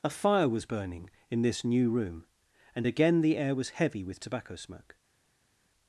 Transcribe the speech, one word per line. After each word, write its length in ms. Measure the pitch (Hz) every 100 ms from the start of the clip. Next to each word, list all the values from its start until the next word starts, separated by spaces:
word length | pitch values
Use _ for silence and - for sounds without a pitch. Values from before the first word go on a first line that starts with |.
A 60 | 151
fire 400 | - 202 202 143
was 160 | 113
burning 460 | - 113 95 87 87 _ _
in 140 | 117
this 200 | 117 -
new 280 | 123 123 123
room, 340 | 120 98 82 - _ _ _ _
and 140 | 123 120
again 340 | 120 160 170
the 160 | 156 156
air 180 | 139
was 240 | 135 127 -
heavy 240 | 160 104
with 160 | 92 95
tobacco 380 | 113 117 - 87
smoke. 400 | - 87 _ - _ _ _ _ _ _ _ _